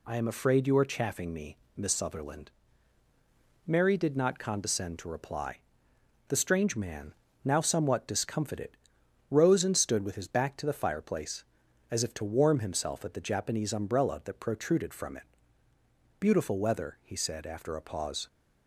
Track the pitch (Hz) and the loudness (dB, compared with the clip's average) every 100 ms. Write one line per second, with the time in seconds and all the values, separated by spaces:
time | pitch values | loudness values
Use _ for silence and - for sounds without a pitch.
0 | - 117 117 - 135 135 131 139 139 - | -4 -2 -2 2 4 4 6 4 4 0
1 | 110 - 87 82 76 - _ - 98 - | -4 -2 -8 -6 -10 -14 _ -6 -2 -2
2 | 85 85 73 76 71 _ _ _ _ _ | -2 -6 -10 -12 -16 _ _ _ _ _
3 | _ _ _ _ _ _ - 165 190 196 | _ _ _ _ _ _ 0 2 4 2
4 | 165 135 127 - - 104 101 - 90 82 | 0 2 0 -2 -4 -2 -2 -2 -4 -8
5 | 85 80 - 78 67 - _ _ _ _ | -8 -10 -6 -6 -6 -8 _ _ _ _
6 | _ _ _ 135 - 185 202 113 92 76 | _ _ _ -2 2 2 2 0 -6 -8
7 | 73 _ _ _ 131 147 - 170 147 120 | -12 _ _ _ 0 2 2 2 2 0
8 | - 104 - - 151 - - _ _ _ | 0 -4 -2 -4 -4 -6 -10 _ _ _
9 | _ _ _ 139 175 196 185 185 - 113 | _ _ _ 6 8 8 4 2 2 0
10 | 98 101 90 120 139 - 147 143 90 78 | 0 -6 -2 0 0 -2 -4 0 -2 -2
11 | - 82 76 - - _ _ _ _ 117 | -6 -8 -6 -10 -12 _ _ _ _ -2
12 | 117 - 101 113 151 147 104 85 - 69 | -2 -2 -2 4 4 4 0 -4 -4 -6
13 | 101 98 - 101 - 113 107 110 101 123 | -8 -8 -4 -2 -2 -2 -2 -2 0 0
14 | 123 73 - - - 107 - 165 82 - | 0 -2 -10 -6 -6 -4 0 0 0 -8
15 | 71 67 - _ _ _ _ _ _ _ | -10 -10 -16 _ _ _ _ _ _ _
16 | _ _ 143 - - 98 107 113 76 - | _ _ 4 4 2 0 0 0 -4 -12
17 | _ 98 - 80 78 80 - 80 - 80 | _ -6 -6 -6 -8 -10 -6 -8 -6 -6
18 | 76 69 - _ _ _ | -4 -6 -10 _ _ _